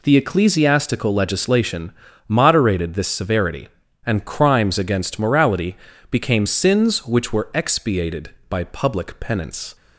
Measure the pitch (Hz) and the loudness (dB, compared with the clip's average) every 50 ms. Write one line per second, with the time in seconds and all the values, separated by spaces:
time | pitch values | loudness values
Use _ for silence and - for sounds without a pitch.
0 | _ 143 143 139 139 - - 185 208 214 - 160 151 143 143 147 - - 120 110 | _ 6 4 4 4 2 0 2 2 4 4 2 2 2 2 2 0 -2 -6 -2
1 | - 107 101 101 98 90 101 95 - - 123 123 110 - - 85 82 - - - | -2 0 0 0 0 0 -2 -6 0 0 2 2 2 0 -6 -8 -10 -10 -14 -20
2 | - - - _ _ - 107 117 131 156 160 160 131 110 98 87 87 85 82 101 | -20 -20 -20 _ _ -2 2 4 4 6 6 6 4 4 2 0 -2 -4 -4 -4
3 | 92 - - - 98 92 110 110 95 85 76 67 - - _ _ _ _ _ _ | -4 -4 -6 -8 -4 -2 0 0 0 -2 -4 -8 -16 -18 _ _ _ _ _ _
4 | _ 120 110 101 - - - - 151 143 135 120 107 98 87 - 95 92 101 95 | _ -2 -2 -2 -2 -6 0 2 2 4 4 4 2 0 0 -2 -2 -2 -2 -2
5 | 90 - - - 107 110 135 156 160 127 98 87 85 90 - - - - - - | -2 -6 -6 -4 -2 0 2 2 2 2 0 -2 -4 -6 -8 -12 -20 -20 -20 -20
6 | - - - 123 - - 120 107 104 98 - - - 185 196 214 220 233 208 - | -10 -4 -4 -4 0 0 0 2 2 0 -2 0 2 2 4 4 2 2 0 -4
7 | - 117 117 120 - - - 107 - - - 156 165 - - - _ 117 98 90 | -4 0 0 0 0 0 -2 -4 -4 -2 -6 -6 -4 -4 -6 -4 _ -2 -2 -2
8 | 85 85 82 78 78 - - _ _ _ 98 90 85 - - - - 131 123 90 | -2 -4 -6 -8 -12 -14 -20 _ _ _ -6 -6 -6 -8 -6 -4 -4 -2 -2 -4
9 | 85 - - - - - 113 92 80 60 - - - - - _ _ _ _ | -8 -8 -12 -12 -6 -4 -4 -4 -4 -8 -10 -12 -12 -14 -16 _ _ _ _